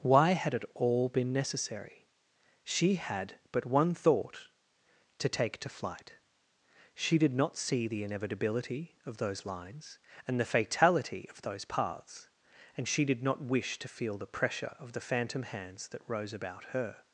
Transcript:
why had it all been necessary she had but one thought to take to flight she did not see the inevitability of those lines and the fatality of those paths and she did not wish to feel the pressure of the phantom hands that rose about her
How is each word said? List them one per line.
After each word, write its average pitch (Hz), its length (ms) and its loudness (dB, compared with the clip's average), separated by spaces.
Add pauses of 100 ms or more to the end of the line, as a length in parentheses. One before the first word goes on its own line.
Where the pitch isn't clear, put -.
why 139 300 8
had 151 240 2
it 113 180 -2
all 123 360 4
been 127 220 2
necessary 120 760 -4 (560)
she 165 320 2
had 95 420 -6 (140)
but 123 160 -2
one 147 260 4
thought - 540 2 (720)
to 135 100 0
take - 300 -2
to - 100 -8
flight - 460 -10 (800)
she - 240 2
did 143 160 4
not 139 200 2
see 120 320 0
the 107 160 -4
inevitability 107 920 -4 (100)
of 120 120 -10
those 98 280 -4
lines 95 540 -10 (260)
and 127 140 0
the 117 140 0
fatality 123 760 4
of - 140 -20
those 101 220 -6
paths - 640 -6 (460)
and 127 120 -4
she - 180 0
did 127 160 0
not 135 220 -2
wish 127 340 -2
to - 100 -12
feel 107 300 -4
the 98 80 -8
pressure - 540 -4
of 120 140 -14
the 120 80 -6
phantom 123 420 -2
hands 98 480 -10
that - 180 -10
rose 107 240 -4
about 95 400 -10
her 120 420 -6